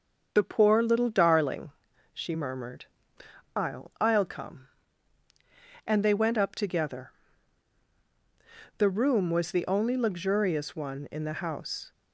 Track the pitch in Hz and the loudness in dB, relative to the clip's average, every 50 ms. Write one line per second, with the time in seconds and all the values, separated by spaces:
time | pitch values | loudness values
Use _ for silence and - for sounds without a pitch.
0 | _ _ _ _ _ _ _ 208 202 _ - - 214 208 214 226 233 226 233 233 | _ _ _ _ _ _ _ 0 0 _ 2 4 6 6 6 4 2 2 2 0
1 | 240 240 220 202 170 170 160 160 151 135 - - - 143 - _ _ _ _ _ | 0 0 2 4 4 6 6 4 2 0 -4 -6 -10 -14 -18 _ _ _ _ _
2 | _ _ _ - - - 165 165 151 131 131 131 123 123 127 127 - _ _ _ | _ _ _ -12 -6 -6 -4 -4 -4 -4 -6 -6 -8 -10 -10 -14 -18 _ _ _
3 | _ _ _ _ - - - - _ _ _ 214 180 143 143 127 - - _ _ | _ _ _ _ -20 -20 -20 -20 _ _ _ -4 -4 -4 -6 -8 -14 -16 _ _
4 | - 226 226 208 190 185 - - 135 - - 131 131 _ _ _ _ _ _ _ | 0 2 4 2 2 0 -4 -12 -12 -12 -14 -18 -20 _ _ _ _ _ _ _
5 | _ _ _ _ _ _ _ _ _ _ _ _ - - - - _ - 214 208 | _ _ _ _ _ _ _ _ _ _ _ _ -20 -20 -20 -16 _ 0 0 2
6 | 202 214 208 202 220 226 240 226 196 - - - 214 185 185 165 156 143 135 131 | 2 2 2 2 2 0 2 0 -2 -2 -2 -6 -4 -2 0 -2 -2 -2 -4 -10
7 | 127 - _ _ _ _ _ _ _ _ _ _ _ _ _ _ _ _ _ _ | -12 -14 _ _ _ _ _ _ _ _ _ _ _ _ _ _ _ _ _ _
8 | _ _ _ _ _ _ _ _ _ - - - - - _ _ 214 196 185 202 | _ _ _ _ _ _ _ _ _ -20 -20 -20 -20 -20 _ _ 2 2 2 2
9 | 254 294 262 208 185 170 165 170 170 - - 180 - - 190 202 220 240 254 254 | 2 2 2 2 2 2 0 0 -2 0 -2 -2 0 0 0 0 0 0 0 0
10 | 240 214 180 170 170 190 196 208 214 190 160 147 147 - - 165 147 139 135 139 | 0 -2 -2 -2 -2 0 2 2 2 2 0 -2 -2 -4 -8 -6 -6 -6 -6 -8
11 | 143 - - 156 156 151 151 - 180 165 151 - - - - - - - _ _ | -10 -8 -6 -6 -6 -4 -6 -4 -6 -6 -6 -6 -8 -10 -10 -10 -12 -16 _ _
12 | _ _ | _ _